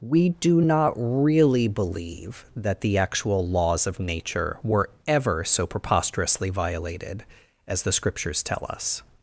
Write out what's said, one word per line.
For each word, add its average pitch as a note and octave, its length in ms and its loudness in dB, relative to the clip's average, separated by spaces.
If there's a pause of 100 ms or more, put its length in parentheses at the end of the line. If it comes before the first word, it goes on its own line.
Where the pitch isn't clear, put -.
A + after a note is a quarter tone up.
We D#3+ 280 4
do E3+ 320 4
not D#3 360 4
really C3 720 4
believe F2+ 760 -6 (100)
that G#2 240 -2
the G2+ 180 0
actual F#2+ 480 0
laws E2+ 400 0
of F#2+ 140 -4
nature E2 640 -4
were G#2+ 260 0 (200)
ever B2 340 0
so - 240 0
preposterously - 840 0
violated F2 760 -6 (420)
as F#2+ 160 -4
the F#2+ 80 0
Scriptures - 500 -2
tell - 280 -6
us. - 340 -8 (200)